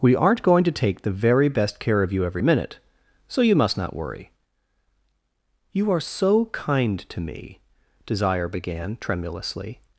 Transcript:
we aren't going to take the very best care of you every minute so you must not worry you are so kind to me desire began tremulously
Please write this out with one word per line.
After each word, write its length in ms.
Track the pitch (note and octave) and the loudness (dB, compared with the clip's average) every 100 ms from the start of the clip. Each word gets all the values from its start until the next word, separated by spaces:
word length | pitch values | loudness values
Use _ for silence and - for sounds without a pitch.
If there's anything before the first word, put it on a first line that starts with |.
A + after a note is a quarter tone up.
we 140 | B2 | 4
aren't 260 | A2+ F3 A3+ | 4 2 2
going 220 | - F3 | 4 4
to 80 | F3 | 2
take 300 | D3 G#2+ F2+ | 0 -2 0
the 100 | G#2+ | -4
very 360 | F#2+ A#2 B2+ C#3+ | 0 2 4 2
best 320 | C#3 G#2 - | 0 -2 -2
care 220 | - G#2 | 0 0
of 100 | F#2 | 0
you 140 | F#2+ | 0
every 180 | F2 F2+ | -2 0
minute 380 | C#3+ C3+ - - _ _ _ _ _ | 2 2 -2 -14 _ _ _ _ _
so 140 | - | 0
you 120 | A#3 | 4
must 220 | F3+ G#2+ - | 4 2 0
not 200 | F2+ D#2 | -4 -6
worry 360 | D2 G1+ - _ _ _ _ _ _ _ _ _ _ _ _ _ _ | -8 -10 -16 _ _ _ _ _ _ _ _ _ _ _ _ _ _
you 180 | F#3+ G#3 | -2 0
are 80 | F3 | 0
so 460 | - - F#3+ G#3+ A3+ | -2 -2 2 4 2
kind 520 | - - C#3 A#2+ F#2+ - | -6 -2 0 2 -2 -6
to 100 | - | -8
me 400 | E2 F#2 - - _ _ _ _ - | -8 -8 -14 -18 _ _ _ _ -6
desire 420 | G#2 G2 F2+ F2 | -2 0 0 -2
began 480 | F2+ F2+ E2 E2+ A#2+ | -6 -6 -6 -8 -8
tremulously 840 | - F2+ E2+ E2+ - - - B2+ _ | -4 -4 -4 -8 -10 -10 -12 -14 _